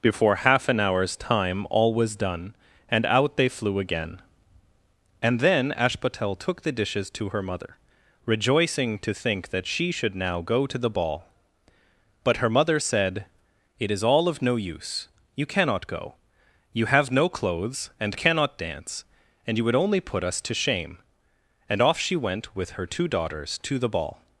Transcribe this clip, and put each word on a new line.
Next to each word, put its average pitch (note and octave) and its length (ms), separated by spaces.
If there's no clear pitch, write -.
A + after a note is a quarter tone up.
Before G#2+ 360
half C3 300
an A#2+ 120
hour's F#2+ 360
time G2 540
all A2+ 240
was A2 220
done, F#2 400
and A2+ 160
out C3+ 320
they C3 100
flew G#2 300
again. E2 420
And A#2 180
then D3 380
Ashputtel A#2 640
took - 240
the D#3+ 80
dishes G#2 400
to G#2 180
her G2+ 140
mother, F#2 340
rejoicing A#2+ 760
to G#2+ 140
think G2+ 360
that F#2 180
she F3 240
should A2 240
now F2+ 260
go A#2 240
to C3+ 140
the A#2+ 100
ball. E2 400
But A#2+ 140
her A#2+ 120
mother D3+ 300
said, G2+ 460
'It G2+ 140
is G2 120
all D3 240
of E3 140
no B2 140
use, - 520
you C#3+ 100
cannot C#3+ 400
go; - 300
you A2+ 140
have C#3 240
no C#3+ 180
clothes, G2 680
and G#2 180
cannot D#3+ 400
dance, D#2+ 480
and A2+ 100
you A#2 80
would A#2 120
only F#3+ 240
put F#2 240
us F2+ 180
to - 140
shame': F2 420
and G#2 100
off C#3+ 200
she - 160
went A2 400
with F#2 160
her F#2 160
two F3 200
daughters D#2+ 520
to - 180
the B2 120
ball. F2 340